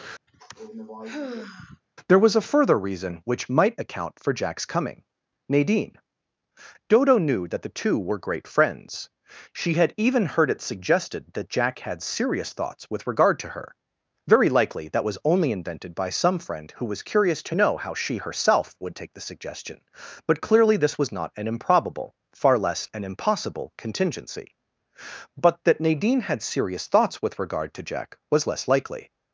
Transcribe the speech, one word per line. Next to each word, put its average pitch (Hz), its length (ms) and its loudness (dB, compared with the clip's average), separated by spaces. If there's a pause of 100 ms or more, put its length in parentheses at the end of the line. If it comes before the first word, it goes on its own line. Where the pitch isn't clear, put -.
(2000)
There 190 140 8
was 214 160 6
a 214 120 2
further 233 300 4
reason 90 460 -4
which - 260 -2
might 170 260 4
account - 440 -8
for 139 120 -2
Jack's 90 340 -4
coming: 156 360 -4 (460)
Nadine. 139 500 0 (920)
Dodo 254 300 6
knew 135 300 0
that - 160 -4
the 104 100 -10
two 190 240 0
were 95 220 -2
great 85 260 -4
friends. 87 640 -2 (420)
She - 220 -2
had 160 240 2
even 233 280 2
heard 139 260 2
it - 100 -4
suggested 104 720 -4
that 98 160 -8
Jack 123 300 -2
had 92 200 -8
serious 170 540 -4
thoughts - 340 -8
with 104 200 -6
regard 151 320 2
to 90 80 -12
her. - 260 -12 (540)
Very 214 200 6
likely 110 420 0
that 117 140 0
was 104 200 -2
only 165 260 2
invented 87 460 -6
by 95 140 -2
some 180 280 0
friend 78 380 -10
who 123 100 -6
was 104 160 -6
curious 185 400 0
to - 140 -6
know 160 240 2
how - 160 -8
she - 240 -4
herself - 600 0
would 90 160 -8
take - 200 -14
the - 80 -16
suggestion, - 580 -12 (460)
but 156 160 2
clearly 220 340 4
this 147 220 0
was 143 120 0
not 87 280 -6
an 107 100 -4
improbable, 113 680 0 (200)
far 131 240 4
less 90 340 -2
an 104 120 -8
impossible, 95 720 -4
contingency. - 760 -6 (800)
But 165 300 2
that 165 160 4
Nadine 160 400 2
had 151 220 -4
serious 92 460 -4
thoughts - 340 2
with - 160 -4
regard 82 340 -4
to 92 100 -12
Jack 69 360 -8 (120)
was 151 160 2
less - 220 -4
likely. 131 440 0 (220)